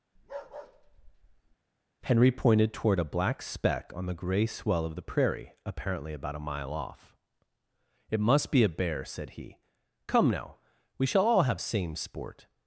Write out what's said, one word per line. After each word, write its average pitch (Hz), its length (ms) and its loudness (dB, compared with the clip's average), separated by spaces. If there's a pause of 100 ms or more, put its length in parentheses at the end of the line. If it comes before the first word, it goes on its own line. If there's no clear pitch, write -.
(2000)
Henry 123 280 6
pointed 110 400 4
toward 98 280 2
a 85 40 0
black 90 380 -2
speck - 520 -4
on 92 120 -6
the 90 80 -4
gray 95 320 0
swell 87 400 -2
of 80 100 -6
the 87 60 -8
prairie, 73 520 -2 (120)
apparently 82 480 -6
about 71 220 -6
a 76 40 -6
mile 71 320 -4
off. - 440 -8 (960)
"It 107 100 0
must 120 320 2
be 127 120 6
a 101 60 4
bear," 80 360 -2
said - 260 -8
he; - 280 -14 (480)
"come, 214 220 4
now, 69 280 -4 (400)
we 135 100 2
shall 196 180 2
all 220 180 4
have 107 180 0
same 90 340 -2
sport. - 540 -10 (180)